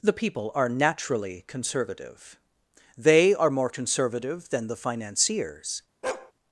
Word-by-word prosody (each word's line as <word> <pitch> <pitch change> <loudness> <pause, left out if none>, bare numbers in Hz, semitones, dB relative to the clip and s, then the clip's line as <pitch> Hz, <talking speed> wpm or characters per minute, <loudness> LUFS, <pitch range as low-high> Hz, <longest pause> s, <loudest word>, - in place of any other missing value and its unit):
The 210 0 +4
people 200 - -4
are - - +2
naturally 120 - -1
conservative. 125 +2 -6 0.6
They 160 - +7
are 160 -5 +3
more 130 -2 0
conservative 130 +7 -2
than 110 - -3
the 120 - -7
financiers. 120 - -1
130 Hz, 110 wpm, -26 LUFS, 115-160 Hz, 0.6 s, They